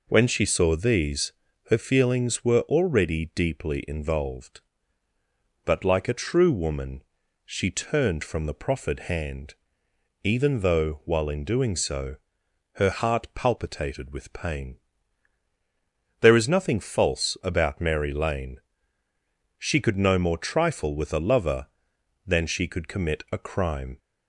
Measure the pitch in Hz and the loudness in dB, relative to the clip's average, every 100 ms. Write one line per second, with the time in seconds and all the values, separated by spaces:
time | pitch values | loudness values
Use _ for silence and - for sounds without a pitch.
0 | _ 110 123 - 101 - 85 80 117 107 | _ 4 4 2 0 2 2 2 2 2
1 | 73 71 - _ _ _ _ 120 - 135 | 0 -4 -8 _ _ _ _ -2 2 2
2 | 123 127 123 - 120 120 - 165 185 120 | 4 2 -2 -2 2 2 2 0 2 2
3 | 85 80 80 - 85 76 82 71 - 78 | 2 0 -2 0 0 0 -4 -4 -4 -6
4 | 73 78 69 64 - - _ _ _ _ | -2 -2 -2 -8 -16 -20 _ _ _ _
5 | _ _ _ _ _ _ - 80 95 92 | _ _ _ _ _ _ -2 0 2 2
6 | - 120 - 170 180 110 80 73 65 67 | 0 -6 -2 2 2 2 -2 -4 -6 -10
7 | _ _ _ _ - - 98 - - 151 | _ _ _ _ -14 -4 -4 -4 -2 0
8 | 123 78 - 82 78 71 - 135 - 71 | 0 -2 -4 -4 -4 -6 -4 -4 -2 -6
9 | - 85 73 67 71 - _ _ _ _ | -4 -4 -4 -8 -14 -20 _ _ _ _
10 | _ _ 95 120 143 127 95 82 78 73 | _ _ -2 0 0 2 2 2 0 -4
11 | - 82 76 73 71 120 127 85 - 69 | -2 -2 0 -4 -2 -2 -2 -2 -4 -4
12 | 67 62 _ _ _ _ _ - 98 - | -6 -10 _ _ _ _ _ 0 0 2
13 | 117 117 - - 123 113 - - 73 67 | 0 -2 -4 -2 -2 -2 -6 -6 -6 -6
14 | 64 71 - - 87 73 65 - _ _ | -12 -12 -12 -10 -6 -6 -10 -16 _ _
15 | _ _ _ _ _ _ _ _ _ _ | _ _ _ _ _ _ _ _ _ _
16 | _ _ 117 117 110 185 - 110 - - | _ _ 8 8 4 0 0 -2 -2 2
17 | 87 65 - - 92 87 76 - 85 78 | 2 2 -4 -4 -2 0 0 0 -2 0
18 | 73 71 78 69 65 - _ _ _ _ | -2 -2 -2 -4 -8 -14 _ _ _ _
19 | _ _ _ _ _ _ - 156 - 98 | _ _ _ _ _ _ -2 2 2 2
20 | 98 95 87 82 - 160 170 - 76 73 | 4 4 2 0 -2 0 0 0 -4 -4
21 | 76 78 90 131 82 65 69 _ _ _ | -2 -2 2 2 2 -4 -8 _ _ _
22 | _ _ - 85 82 - 85 92 80 98 | _ _ 0 0 0 -2 -4 -4 -6 -4
23 | 82 76 - - - - 87 71 65 65 | -2 -4 -6 -10 -6 -2 -2 -2 -8 -12
24 | _ _ | _ _